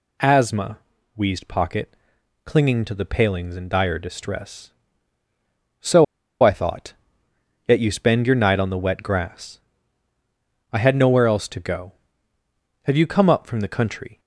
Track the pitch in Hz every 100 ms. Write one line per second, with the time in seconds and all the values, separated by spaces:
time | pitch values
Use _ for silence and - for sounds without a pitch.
0 | _ _ 139 139 117 104 98 - _ _
1 | _ 107 101 92 - 98 85 107 - _
2 | _ _ _ _ - 156 143 120 107 98
3 | 95 - 110 92 90 90 90 92 95 85
4 | 90 - - 95 101 - - _ _ _
5 | _ _ _ _ _ _ _ _ - 175
6 | 156 _ _ _ 113 - 85 - - _
7 | _ _ _ _ _ _ - 120 110 -
8 | 117 117 120 131 101 95 95 92 92 92
9 | - 92 87 - - - _ _ _ _
10 | _ _ _ _ _ _ _ 113 131 135
11 | 131 127 117 107 - - - 87 92 _
12 | _ _ _ _ _ _ _ _ - 143
13 | 160 - 190 151 - 117 101 - 113 -
14 | - -